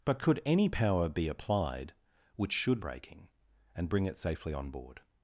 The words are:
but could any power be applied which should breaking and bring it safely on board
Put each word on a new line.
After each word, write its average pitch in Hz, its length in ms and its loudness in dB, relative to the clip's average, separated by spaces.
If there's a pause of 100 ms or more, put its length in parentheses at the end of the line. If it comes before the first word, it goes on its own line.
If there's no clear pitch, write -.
but 131 160 0
could 147 260 4
any 180 220 4
power 95 420 4
be 80 180 0
applied 73 640 -2 (420)
which 101 180 -2
should 123 320 0
breaking 73 500 -12 (460)
and 85 140 -2
bring 95 160 2
it 95 120 -4
safely 80 360 -4
on 69 180 -6
board 64 300 -14 (240)